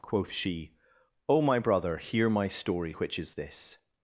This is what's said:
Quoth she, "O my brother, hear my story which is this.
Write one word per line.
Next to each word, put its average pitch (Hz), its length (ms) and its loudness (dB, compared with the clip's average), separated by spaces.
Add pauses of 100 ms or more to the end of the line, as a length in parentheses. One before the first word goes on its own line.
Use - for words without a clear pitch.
Quoth 98 300 0
she, 85 400 -4 (580)
"O 151 140 6
my 131 160 4
brother, 92 400 2
hear 113 320 0
my 101 180 2
story 87 460 -2
which - 240 -4
is 82 160 -6
this. - 440 -6 (260)